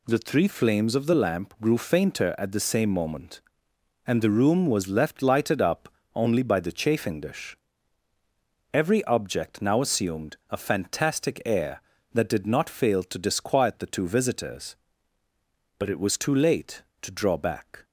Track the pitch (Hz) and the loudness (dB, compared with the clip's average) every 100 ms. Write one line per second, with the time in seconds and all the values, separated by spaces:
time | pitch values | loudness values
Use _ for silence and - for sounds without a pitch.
0 | - 113 - 139 196 - 117 104 110 131 | 0 -2 2 2 2 2 2 4 2 0
1 | 143 170 92 85 101 - 110 120 - 175 | 2 2 2 -2 -8 -4 0 0 2 2
2 | 196 - 90 - 98 104 - 117 110 92 | 2 0 -2 0 -4 -4 -2 0 0 0
3 | 80 73 - - _ _ _ _ _ _ | -2 -6 -12 -20 _ _ _ _ _ _
4 | - 120 107 107 139 175 170 104 95 101 | -2 2 4 4 4 4 2 0 0 0
5 | 151 - 131 135 147 143 92 80 - _ | 0 0 2 2 2 0 2 0 -8 _
6 | _ - 117 117 123 98 87 - 151 156 | _ -2 2 2 2 0 0 -2 -2 -2
7 | - 78 71 - - - _ _ _ _ | -4 -8 -10 -12 -16 -18 _ _ _ _
8 | _ _ _ _ _ _ _ 143 160 214 | _ _ _ _ _ _ _ -2 2 0
9 | - 117 98 87 78 - 101 110 143 - | 2 0 0 -6 -6 -4 0 0 0 -2
10 | 90 80 78 - _ 101 - 104 90 - | -2 -4 -10 -16 _ -10 -2 -2 -2 -2
11 | 160 - - - - 101 73 69 _ _ | -2 -2 -6 -6 -2 0 -2 -8 _ _
12 | _ 117 110 110 98 127 160 - 117 95 | _ -2 2 0 2 0 -2 -2 0 0
13 | - 95 92 - - 139 117 - 92 - | -2 -4 -2 -4 0 2 2 0 -8 -4
14 | 90 117 127 - 71 62 - - _ _ | 0 0 0 -4 -10 -12 -16 -18 _ _
15 | _ _ _ _ _ _ _ _ 101 80 | _ _ _ _ _ _ _ _ -4 -2
16 | 98 - - 135 160 110 - - _ _ | -2 0 0 4 4 2 -4 -20 _ _
17 | - 95 101 82 85 69 - - _ | -14 -2 0 0 -2 -6 -14 -20 _